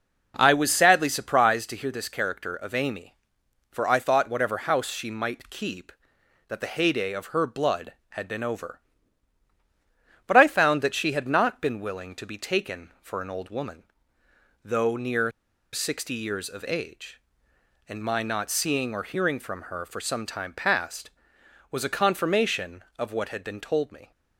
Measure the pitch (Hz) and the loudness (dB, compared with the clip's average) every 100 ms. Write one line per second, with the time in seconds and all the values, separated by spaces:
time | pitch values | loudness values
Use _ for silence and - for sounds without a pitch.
0 | _ _ _ - 135 147 147 - 175 180 | _ _ _ 4 6 6 4 6 8 8
1 | 151 139 - 135 113 113 113 110 135 120 | 4 -2 2 6 6 4 -2 -6 -6 -6
2 | - - 101 90 92 87 101 120 139 98 | -8 -4 -4 -4 -8 -8 -4 -2 -2 -4
3 | 85 _ _ _ _ _ _ - 104 127 | -12 _ _ _ _ _ _ -2 2 2
4 | - 135 120 120 120 107 - 147 - - | 4 4 2 0 0 -2 0 0 0 -8
5 | 117 110 117 - - - 202 92 - _ | -8 -4 -6 -6 -14 -8 -8 -8 -16 _
6 | _ _ _ _ _ 110 117 - 170 127 | _ _ _ _ _ -8 -6 2 2 2
7 | 98 98 - 160 151 135 147 87 87 _ | -2 -4 -4 -2 -2 0 0 0 -6 _
8 | _ - 98 107 120 113 - - _ _ | _ -10 -8 -4 -4 -4 -8 -14 _ _
9 | _ _ _ _ _ _ _ _ _ _ | _ _ _ _ _ _ _ _ _ _
10 | _ _ - 220 285 - 156 151 139 - | _ _ 6 8 8 6 4 6 2 0
11 | 165 143 127 156 240 - 143 110 104 92 | 0 0 2 2 2 0 -4 -2 -4 -6
12 | 92 92 101 104 - 185 196 90 85 _ | -10 -12 -12 -12 -2 -2 -2 -12 -12 _
13 | - 98 92 95 92 110 135 80 _ _ | -10 -8 -6 -8 -8 -8 -8 -12 _ _
14 | _ _ _ _ _ _ 104 113 117 120 | _ _ _ _ _ _ -4 0 2 0
15 | 123 120 113 - _ _ _ - - 151 | -2 0 0 -4 _ _ _ -6 -4 -6
16 | - 120 110 98 92 98 98 165 85 - | -6 -6 -4 -6 -6 -10 -6 -6 -6 -14
17 | - - _ _ _ _ _ _ - 107 | -20 -20 _ _ _ _ _ _ -12 -8
18 | 113 113 110 110 104 - 165 139 123 107 | -2 -2 0 -2 -2 -2 0 0 -2 -6
19 | - 185 180 135 - 95 - 90 87 98 | -4 -2 0 -2 -6 -10 -8 -10 -8 -8
20 | - 123 107 - 92 - 196 143 85 - | -4 -4 -6 -8 -10 -2 0 0 -2 -12
21 | - _ _ _ - - _ 135 135 - | -16 _ _ _ -20 -20 _ -6 -4 2
22 | 196 185 165 202 226 - 90 90 - - | 2 2 2 2 2 -2 -6 -12 -20 -8
23 | 117 110 101 107 98 104 - 156 147 - | -4 -2 -4 -6 -8 -10 -2 0 0 -10
24 | - _ _ | -20 _ _